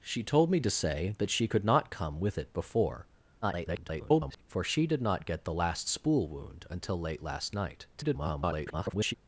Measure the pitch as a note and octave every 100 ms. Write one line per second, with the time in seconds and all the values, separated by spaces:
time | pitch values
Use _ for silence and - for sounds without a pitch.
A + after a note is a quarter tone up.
0 | - B2 G#2+ D3 E3 F3+ A2 - D#2+ D2+
1 | F#2 G#2 G2+ - A2+ - G2+ C#3 - -
2 | D#2+ D2+ G2+ - D2 E2+ - A#2 E2 A#1
3 | - - _ _ G#2 F2 E2+ E2+ - D#2
4 | - D#3 C#2 - - - F2 - D#3 D3+
5 | A2 F#2 - D#2+ - E2 E2+ D#2 - -
6 | D3+ D3+ D#2+ C#2+ D2 E2 - F2 - F2+
7 | E2 D#2+ D2+ C#2 - G#2 F#2 - - -
8 | D3 C3+ D#2+ D2 F2 D#2 D2 D#2+ - F#2+
9 | - -